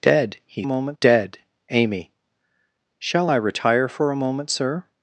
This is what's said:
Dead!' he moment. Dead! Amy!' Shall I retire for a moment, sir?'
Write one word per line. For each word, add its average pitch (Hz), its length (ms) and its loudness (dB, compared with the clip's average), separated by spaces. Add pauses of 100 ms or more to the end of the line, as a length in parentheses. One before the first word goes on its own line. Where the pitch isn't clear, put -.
Dead!' 139 360 2 (100)
he - 180 -8
moment. 135 340 -6
Dead! 117 400 2 (320)
Amy!' 110 400 -2 (880)
Shall 175 320 0
I 143 60 2
retire 117 520 2
for 143 240 -2
a 139 40 -4
moment, 139 340 -4
sir?' 147 340 -4 (200)